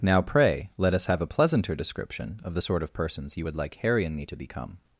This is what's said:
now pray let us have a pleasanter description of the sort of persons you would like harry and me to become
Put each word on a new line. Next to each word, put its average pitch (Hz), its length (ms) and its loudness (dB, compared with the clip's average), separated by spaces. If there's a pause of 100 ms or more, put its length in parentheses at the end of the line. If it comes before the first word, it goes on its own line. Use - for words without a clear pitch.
now 92 200 6
pray 90 560 2
let 92 160 4
us 92 120 0
have 90 160 2
a 82 60 -2
pleasanter 143 480 2
description - 680 -8
of 85 120 -8
the 87 60 2
sort 85 220 0
of 78 120 -6
persons 76 420 -4
you 82 100 -4
would 78 140 -4
like 73 200 -4
harry 113 280 2
and 80 100 -4
me 71 120 -6
to 73 100 -12
become 64 440 -10 (200)